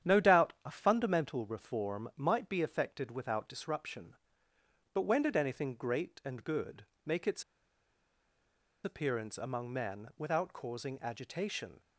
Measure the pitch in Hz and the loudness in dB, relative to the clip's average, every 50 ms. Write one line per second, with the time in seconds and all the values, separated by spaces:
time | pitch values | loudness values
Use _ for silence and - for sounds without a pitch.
0 | _ 175 190 208 185 202 185 170 160 - - _ _ - - - - 202 220 233 | _ 6 6 8 10 10 10 10 8 4 0 _ _ -14 -14 2 4 4 4 4
1 | 233 196 180 165 147 - - 127 110 101 110 104 - - 127 113 104 101 101 104 | 2 2 2 2 0 0 -4 -6 -4 -4 -8 -10 -6 -4 -2 -2 0 -2 -4 -4
2 | 113 117 _ - 139 160 208 240 220 _ 202 180 160 - - - 135 - _ - | -6 -10 _ -2 2 2 2 2 0 _ -2 -2 -2 0 0 -2 -4 -2 _ -8
3 | 135 110 117 131 123 131 110 107 - - 131 - - - 156 147 - - - 120 | -8 -6 -6 -8 -4 -2 -2 -4 -4 -6 -12 -10 -6 -6 -6 -6 -6 -10 -12 -12
4 | 85 - - _ _ _ _ _ _ _ _ _ _ _ _ _ _ _ _ 196 | -14 -16 -20 _ _ _ _ _ _ _ _ _ _ _ _ _ _ _ _ -2
5 | 185 185 220 285 294 302 233 160 147 135 123 - 151 135 123 117 - 120 120 120 | 2 4 4 4 4 2 2 2 2 2 -2 -2 -4 -6 -4 -4 -2 0 0 0
6 | 117 - _ - _ 139 127 117 - - 156 143 101 - - - - _ _ _ | 0 -4 _ -10 _ -8 -8 -6 -4 -2 -2 -2 -2 -4 -10 -16 -20 _ _ _
7 | _ 143 160 175 - 214 - - - _ _ _ _ _ _ _ _ _ _ _ | _ -4 -4 -2 -2 -2 -4 -4 -10 _ _ _ _ _ _ _ _ _ _ _
8 | _ _ _ _ _ _ _ _ _ _ _ _ _ _ _ _ - 196 _ - | _ _ _ _ _ _ _ _ _ _ _ _ _ _ _ _ -10 -10 _ -2
9 | 156 139 123 113 107 107 - - 107 131 131 120 120 123 123 131 120 101 98 104 | -2 0 0 0 -4 -6 -6 -8 -6 -4 -4 -6 -6 -6 -4 -4 -4 -4 -6 -8
10 | 107 123 - - 151 - 165 151 - - - - - 123 120 117 - 139 131 131 | -12 -16 -10 -10 -4 -2 0 -2 -2 -4 -10 -10 -8 -8 -8 -6 -8 -8 -8 -6
11 | - 120 117 - 127 - - 170 202 208 - - - 92 - - _ _ _ | -8 -8 -8 -8 -12 -10 -6 -6 -6 -6 -6 -8 -10 -10 -14 -20 _ _ _